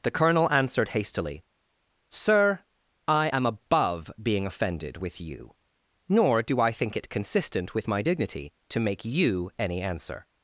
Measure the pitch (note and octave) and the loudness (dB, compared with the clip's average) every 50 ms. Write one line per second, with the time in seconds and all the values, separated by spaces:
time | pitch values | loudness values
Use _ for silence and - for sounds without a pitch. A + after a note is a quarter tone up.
0 | - B2 - - D#3+ E3 E3+ E3+ E3 E3 D3+ C#3 C3 B2+ - - A2 - - A2 | -4 -4 0 2 4 4 6 4 4 4 4 2 2 2 2 0 0 2 0 -2
1 | G2+ - - - E2+ D2+ C#2+ D#2 _ _ _ _ _ _ _ _ _ _ _ _ | -2 -2 -4 -4 -4 -4 -8 -10 _ _ _ _ _ _ _ _ _ _ _ _
2 | _ _ - - - G#3+ G#3+ G#3 G3+ G3+ G3 F3+ _ _ _ _ _ _ _ _ | _ _ -4 0 2 4 6 6 6 4 2 -2 _ _ _ _ _ _ _ _
3 | _ - D#3 D3+ D#3 D#3 - C3 B2+ A#2+ A2 - _ _ E3 D#3+ B2+ F#2 F2 E2+ | _ 0 2 2 2 2 0 2 0 0 0 -2 _ _ 2 4 4 2 0 -4
4 | D#2 - - - G#2 A#2 G#2 G2 F#2+ G2 - - - F#2 F2 D#2 D#2 C#2 B1+ D#2+ | -8 -12 -16 -4 -2 0 0 0 0 -4 -4 -2 -2 -2 -2 -4 -8 -10 -8 -6
5 | F#2 F2 - - F2 D#2+ C#2 A1 A#1 A1+ - _ _ _ _ _ _ _ _ _ | -8 -8 -8 -8 -10 -10 -10 -12 -14 -18 -20 _ _ _ _ _ _ _ _ _
6 | _ - F#3 A3+ G#3+ C#3+ A#2 A2+ A#2 - C#3 A#2+ A#2 A#2 A2 - B2 G#2+ - G#2+ | _ 2 4 4 4 4 4 2 2 0 0 2 2 0 0 -2 -6 -4 -4 -6
7 | - - - - G#2 - - G3+ - - - G2 F2+ - - A2+ - - G#2 G2+ | -8 -4 -6 -4 -4 0 0 -2 -2 0 -4 -4 -4 -2 -4 -4 -2 0 -2 0
8 | G#2 D#3+ F#3 D#3+ A2+ - - D#2 C#2+ C#2+ _ _ _ _ - A#2 A2+ G#2 G2 - | 0 -2 0 -2 -2 -4 -4 -10 -10 -10 _ _ _ _ -4 0 0 0 -2 -4
9 | - A2+ B2+ E3+ F#3 B2 F#2+ F2+ F2 F#2+ _ - A2 F#2 F2 F2+ F#2+ G2 F2 - | -6 -4 -2 2 2 2 2 0 -4 -6 _ -4 -4 -2 -2 -4 -4 -4 -6 -6
10 | - - C2+ - - _ _ _ | -6 -10 -10 -12 -14 _ _ _